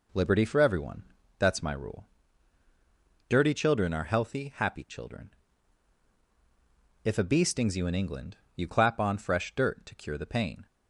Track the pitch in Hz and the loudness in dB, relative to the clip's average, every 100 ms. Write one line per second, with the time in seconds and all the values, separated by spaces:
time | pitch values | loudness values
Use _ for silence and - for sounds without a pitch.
0 | _ 98 90 98 110 143 147 90 69 - | _ -2 4 4 4 4 4 2 -4 -12
1 | - _ _ _ 98 - 78 69 67 - | -18 _ _ _ 2 2 -6 -6 -8 -12
2 | - _ _ _ _ _ _ _ _ _ | -18 _ _ _ _ _ _ _ _ _
3 | _ _ _ 123 151 147 156 135 90 80 | _ _ _ 2 2 2 0 2 0 -2
4 | 76 113 117 139 139 - 101 - - - | 0 0 0 -8 -10 -4 -4 -4 -16 -14
5 | 60 - - _ _ _ _ _ _ _ | -14 -14 -16 _ _ _ _ _ _ _
6 | _ _ _ _ _ _ _ _ _ _ | _ _ _ _ _ _ _ _ _ _
7 | 110 107 92 151 175 - 113 92 87 90 | -2 0 2 2 2 0 0 0 0 0
8 | 95 69 76 - _ - 82 - 113 - | -2 -6 -10 -16 _ -8 -2 4 4 2
9 | 104 101 - 87 - - 127 - - - | -2 -2 0 -2 -2 -2 -2 -2 -16 -14
10 | - 73 - 117 95 52 - _ | -10 -8 -6 -4 -4 -8 -20 _